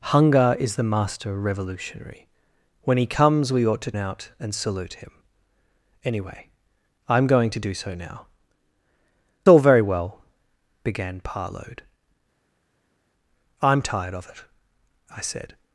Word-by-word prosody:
Hunger 140 -4 +5
is 125 -6 -3
the 125 - -2
master 105 -2 -3
revolutionary. 100 -2 -8 0.6
When 130 -1 +2
he 125 - +2
comes 150 +2 +3
we 125 -3 +2
ought 110 - -1
to 130 - -7
out 95 -1 -8
and 110 -3 -9
salute 100 -4 -5
him. - - -19 0.9
Anyway, 105 -6 -7 0.6
I'm 125 +3 +3
going 120 -4 +4
to 115 - -6
do 105 -2 -5
so 95 +1 -8
now." 85 -2 -14 1.2
"All 175 -4 +12
very 135 -5 +7
well," 95 -1 -5 0.6
began 90 -1 -6
Parload. - - -11 1.8
"I'm 140 0 +4
tired 95 -6 -5
of 90 0 -12
it," - - -20 0.7
I - - -14
said. - - -8
110 Hz, 125 wpm, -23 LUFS, 95-130 Hz, 1.8 s, All